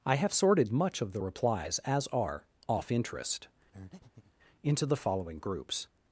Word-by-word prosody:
I 130 - +5
have 200 +9 +1
sorted 190 - +6
much 175 +7 +1
of 115 -5 -2
the 105 - -5
replies 105 +4 0
as 135 0 0
are - - -2 0.2
off - - -1
interest, 120 -1 -2 1.1
into 145 +1 +2
the 150 0 +2
following 95 -6 -3
groups. - - -4
125 Hz, 145 wpm, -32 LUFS, 105-145 Hz, 1.1 s, sorted